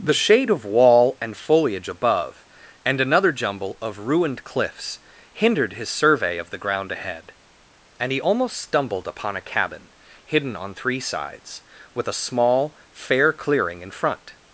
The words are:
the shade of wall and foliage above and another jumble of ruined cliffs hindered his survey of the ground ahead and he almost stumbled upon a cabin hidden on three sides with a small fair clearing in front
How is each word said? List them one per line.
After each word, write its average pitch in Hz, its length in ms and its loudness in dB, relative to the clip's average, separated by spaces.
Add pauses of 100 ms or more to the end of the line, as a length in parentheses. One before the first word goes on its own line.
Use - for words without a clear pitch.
the 151 120 2
shade 233 340 4
of 143 160 0
wall 120 560 6
and 113 160 -8
foliage 131 500 2
above 92 560 -2 (400)
and 135 160 0
another 160 320 4
jumble 101 520 -6
of 107 160 -8
ruined 139 440 -2
cliffs - 540 -6 (340)
hindered 160 420 2
his 107 180 -10
survey 107 480 2
of 85 100 -8
the 98 80 -10
ground 98 340 -2
ahead 87 420 -10 (680)
and 127 120 -4
he 135 80 -2
almost 214 380 0
stumbled 117 500 -2
upon 98 300 -6
a 92 60 -6
cabin 87 480 -2 (340)
hidden 139 320 -2
on 95 180 -10
three 127 280 -4
sides - 640 -10 (300)
with 120 140 -4
a 104 60 -4
small 127 600 0 (140)
fair 143 440 2
clearing 90 480 0
in 92 100 -12
front - 440 -4 (180)